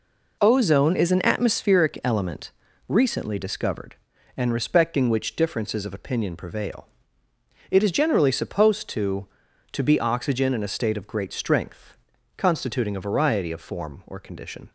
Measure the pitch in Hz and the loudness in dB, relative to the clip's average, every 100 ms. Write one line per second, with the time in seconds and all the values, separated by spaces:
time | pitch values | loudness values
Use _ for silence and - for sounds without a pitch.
0 | _ _ _ _ 208 262 190 143 143 180 | _ _ _ _ 4 4 4 4 4 2
1 | 165 185 - - 240 - - 185 156 - | 2 2 2 2 0 0 4 4 4 0
2 | 127 110 90 - - _ _ _ - 160 | 0 0 0 -6 -12 _ _ _ -2 2
3 | 262 - - 101 95 - 104 85 - - | 2 -2 -4 -4 -6 -4 -4 -4 -10 -18
4 | _ _ _ - 123 117 - 175 160 147 | _ _ _ -4 -2 -2 2 2 2 0
5 | 127 110 - - 160 117 107 110 95 95 | 2 0 -2 -2 -2 -2 -4 -4 -6 -10
6 | - 123 101 85 - 107 101 - - _ | -4 -2 -2 -6 -8 -6 -6 -8 -18 _
7 | _ _ _ _ _ _ _ 190 202 170 | _ _ _ _ _ _ _ 2 2 2
8 | 320 247 139 - - - 220 208 - 120 | 2 4 2 2 -4 2 2 2 -6 -4
9 | 98 98 - _ _ _ _ - 131 151 | -2 -2 -8 _ _ _ _ -2 2 2
10 | 117 120 - 127 131 120 104 - 113 107 | 2 -2 -2 0 0 0 -4 -2 -2 -2
11 | - 110 98 - - 139 - - - _ | -4 -6 -4 -8 -2 -2 -2 -14 -20 _
12 | _ _ _ - 185 160 123 131 104 98 | _ _ _ -2 0 0 -2 -2 -2 -2
13 | 98 117 151 107 85 80 - 90 78 87 | -2 0 0 0 -2 -6 -8 -8 -6 -10
14 | - 95 - 87 - - - | -14 -16 -12 -12 -12 -12 -14